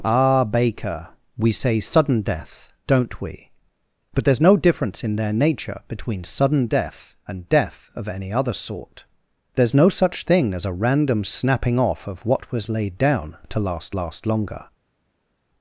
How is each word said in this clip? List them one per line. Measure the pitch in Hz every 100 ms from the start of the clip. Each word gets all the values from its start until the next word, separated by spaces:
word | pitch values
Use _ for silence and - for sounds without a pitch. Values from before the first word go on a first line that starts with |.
Ah, | 110 120 131 131
Baker, | 117 120 123 - 104 80 85 - _ -
we | 113
say | 110 127 113
sudden | - 160 143 113
death, | 101 85 71 - - _ -
don't | 131 123 -
we? | 90 - - _ _ _ _ _ _
But | -
there's | 123 127
no | 165 202
difference | 175 - 113 -
in | 113
their | 107 107
nature | 107 151 147 - - -
between | 110 - 98
sudden | 87 - 139 143
death | 117 139 78 - - _ -
and | 95 87
death | 151 101 - -
of | - 104
any | 92 95
other | 110 131
sort. | 113 - 95 - - _ _ _ _ _
There's | - 117
no | 139 180
such | - 180 -
thing | - 180 120
as | 90
a | 98
random | 87 117 139 143 110
snapping | 98 - 127 131 123 120
off | 117 80 -
of | 92
what | 107 131 -
was | 117 104
laid | 110 104 90
down | 139 127 76 80 -
to | 113
last | 101 85 -
last | 98 85 - 110
longer. | 110 101 - - _ _ _ _ _ _ _ _ _